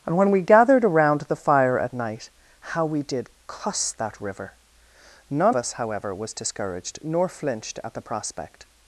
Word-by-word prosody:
And 165 - -1
when 195 +1 +5
we 195 -1 +4
gathered 235 +7 +8
around 155 -7 +4
the 160 +1 -3
fire 140 -5 +3
at 125 - -4
night, 115 -3 -7 0.3
how 165 -1 -3
we 155 -2 -3
did 130 -4 -6 0.2
"cuss" - - -3
that - - -8
river! - - -11 0.7
None 180 +12 +3
us, 120 - -2
however, 105 -5 -6
was 110 +2 -8
discouraged, 95 -5 -6
nor 170 +4 0
flinched 135 -10 -7
at - - -11
the - - -9
prospect. - - -9
145 Hz, 170 wpm, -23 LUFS, 115-170 Hz, 0.7 s, gathered